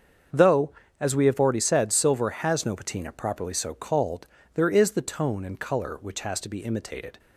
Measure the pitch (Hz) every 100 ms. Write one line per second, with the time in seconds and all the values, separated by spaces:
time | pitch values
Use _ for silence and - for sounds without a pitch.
0 | _ _ _ 135 185 143 147 - _ _
1 | 143 135 139 131 135 117 - 156 107 -
2 | 151 127 113 - 160 160 117 95 - 98
3 | 80 - 107 101 90 90 85 76 - 156
4 | 98 87 - _ _ - 170 196 208 -
5 | - - 151 101 95 95 - 131 95 80
6 | 101 92 104 98 104 104 117 107 - 65
7 | - - _